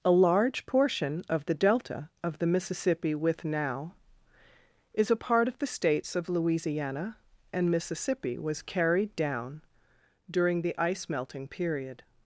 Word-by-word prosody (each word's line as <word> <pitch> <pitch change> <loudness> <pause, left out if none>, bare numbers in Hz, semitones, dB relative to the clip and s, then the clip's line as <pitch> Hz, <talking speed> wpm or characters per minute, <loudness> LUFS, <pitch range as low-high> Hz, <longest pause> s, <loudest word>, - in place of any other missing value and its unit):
A 180 - +6
large 185 +7 +5
portion 180 - +2
of 160 -3 0
the 165 - +1
delta 195 - +2
of 170 -2 -4
the 170 - +1
Mississippi 175 -2 +1
with 165 +2 -1
now 150 +1 -3 1.0
is 215 +1 +3
a - - +7
part 235 +1 +3
of 255 - -5
the 285 - -1
States 150 - 0
of 175 -2 -2
Louisiana 165 +1 -1 0.4
and 180 -1 +2
Mississippi 170 - -2
was 155 -1 -4
carried 185 +4 +1
down 145 -2 -3 0.7
during 175 -1 +2
the 175 - -1
ice 175 +2 -1
melting 135 -2 -5
period. 140 -7 -4
170 Hz, 140 wpm, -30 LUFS, 150-185 Hz, 1.0 s, a